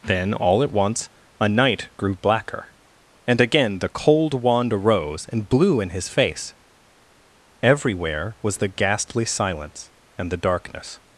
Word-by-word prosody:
Then, 95 -1 0
all 90 +6 +3
at 145 - -2
once, 105 +1 -1 0.3
a 105 - +3
night 120 +6 +2
grew 100 -1 -2
blacker, 95 - -2 0.5
and 120 0 +3
again 110 -5 +3
the 95 - -3
cold 155 +5 +2
wand 120 -2 +1
arose 100 -7 0
and 110 -4 -5
blew 180 - +4
in 95 -3 -5
his 90 0 -6
face; - - -1 1.1
everywhere 110 - +1
was 105 -3 -3
the 105 - -1
ghastly 100 +4 -1
silence 95 -9 -4 0.3
and 90 -1 -7
the - - -1
darkness. 90 +1 -5
105 Hz, 145 wpm, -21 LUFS, 95-120 Hz, 1.1 s, blew